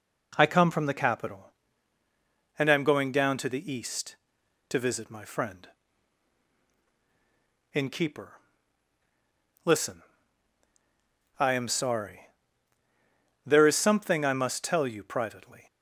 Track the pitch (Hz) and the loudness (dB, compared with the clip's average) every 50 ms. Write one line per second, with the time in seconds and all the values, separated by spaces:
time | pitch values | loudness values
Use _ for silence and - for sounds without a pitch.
0 | _ _ _ _ _ _ - - 151 151 - 180 175 170 - 165 151 143 139 - | _ _ _ _ _ _ 2 2 2 4 6 4 4 4 2 -2 -4 -4 -4 0
1 | 143 123 110 - - 101 101 95 - - _ _ _ _ _ _ _ _ _ _ | 0 0 0 -2 -6 -12 -12 -14 -20 -20 _ _ _ _ _ _ _ _ _ _
2 | _ _ _ _ _ _ _ _ _ _ _ - 151 151 147 143 139 151 147 143 | _ _ _ _ _ _ _ _ _ _ _ 0 4 4 4 4 4 2 2 2
3 | 139 135 127 139 139 139 135 127 - 127 127 135 185 - 139 120 104 - - - | 0 0 0 0 2 2 0 -2 -4 -6 -6 -6 -6 -6 -8 -8 -8 -8 -10 -10
4 | - - - _ _ _ _ _ _ _ _ _ _ _ - 135 120 127 113 - | -10 -10 -16 _ _ _ _ _ _ _ _ _ _ _ -4 0 0 0 -2 -4
5 | 107 - 110 107 101 - - - 131 104 92 90 - - _ _ _ _ _ _ | -10 -14 -16 -18 -16 -10 -6 -6 -6 -6 -8 -16 -20 -20 _ _ _ _ _ _
6 | _ _ _ _ _ _ _ _ _ _ _ _ _ _ _ _ _ _ _ _ | _ _ _ _ _ _ _ _ _ _ _ _ _ _ _ _ _ _ _ _
7 | _ _ _ _ _ _ _ _ _ _ _ _ _ _ - 151 135 127 - - | _ _ _ _ _ _ _ _ _ _ _ _ _ _ -4 -4 -4 -2 -4 -4
8 | 170 147 - - 98 - - - _ _ _ _ _ _ _ _ _ _ _ _ | -4 -4 -4 -12 -16 -16 -20 -20 _ _ _ _ _ _ _ _ _ _ _ _
9 | _ _ _ _ _ _ _ _ _ _ _ _ _ 170 160 - - - 92 85 | _ _ _ _ _ _ _ _ _ _ _ _ _ 2 2 2 2 -8 -10 -16
10 | - _ _ _ _ _ _ _ _ _ _ _ _ _ _ _ _ _ _ _ | -20 _ _ _ _ _ _ _ _ _ _ _ _ _ _ _ _ _ _ _
11 | _ _ _ _ _ _ _ - 147 131 127 127 120 113 - - 147 127 120 110 | _ _ _ _ _ _ _ -2 0 0 0 -2 -4 -4 -6 -4 -2 -2 -4 -4
12 | 104 95 90 - - _ _ _ _ _ _ _ _ _ _ _ _ _ _ _ | -6 -10 -16 -20 -20 _ _ _ _ _ _ _ _ _ _ _ _ _ _ _
13 | _ _ _ _ _ _ _ _ _ 123 139 151 151 151 147 - - 214 214 202 | _ _ _ _ _ _ _ _ _ 4 6 6 8 6 4 4 2 2 2 2
14 | - - 175 156 147 139 131 131 131 123 - - - - 180 165 143 127 110 104 | 0 -2 -2 0 0 0 0 0 -2 -2 -4 -6 -4 -2 -2 -2 -2 -2 -6 -10
15 | 95 - - 131 113 104 98 92 - - - - - _ _ _ | -14 -8 -6 -6 -6 -6 -8 -16 -20 -20 -20 -20 -20 _ _ _